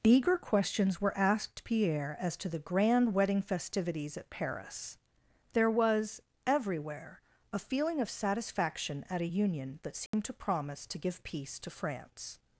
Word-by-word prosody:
Eager 260 +10 +8
questions 200 - +2
were 200 -1 +1
asked 200 +2 +2
Pierre 155 -10 +1
as 175 -2 -1
to 185 - -4
the 165 -1 -4
grand 215 +9 +4
wedding 195 0 +4
festivities 175 -5 -3
at - - -11
Paris; - - -6 0.6
there 225 -1 +6
was, 220 -2 +3 0.3
everywhere, 180 - -1 0.3
a 200 - 0
feeling 295 - -1
of 235 -5 +1
satisfaction 190 - -1
at 180 -1 -2
a 170 - 0
union 170 -6 -1
that 155 - -7
seemed 215 -1 -2
to 255 - -8
promise 145 -7 -3
to 185 - -6
give 180 +2 -4
peace 140 -5 -7
to - - -9
France. - - -7
195 Hz, 150 wpm, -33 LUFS, 165-220 Hz, 0.6 s, Eager